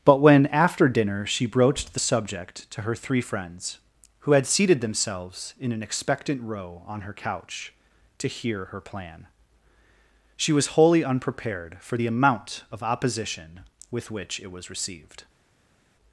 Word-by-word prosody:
But 140 -2 +8
when 145 -1 +9
after 155 +3 +4
dinner 105 -4 -1
she 125 +5 0
broached 125 +5 +2
the - - -4
subject 105 -5 -3
to 115 - -9
her 115 +2 -3
three 125 +2 -2
friends, 90 -8 -6 0.4
who 145 - +1
had 135 -2 +6
seated 180 0 +5
themselves 100 -5 -4
in 125 -3 -4
an 110 -1 -7
expectant 135 +5 -3
row 95 -6 -10
on 105 -1 -10
her 100 +1 -13
couch - - -8 0.5
to - - -3
hear 105 -5 -6
her 100 +1 -12
plan, 90 -6 -14 1.1
she 160 - +1
was 140 -3 +4
wholly 160 +1 +6
unprepared 115 - -5
for 125 - -6
the 120 -1 -1
amount 120 -1 +1
of - - -13
opposition 95 -8 -4 0.3
with 120 -1 -7
which 105 -5 -7
it 95 - -15
was 90 0 -14
received. - - -8
115 Hz, 155 wpm, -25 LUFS, 100-135 Hz, 1.1 s, when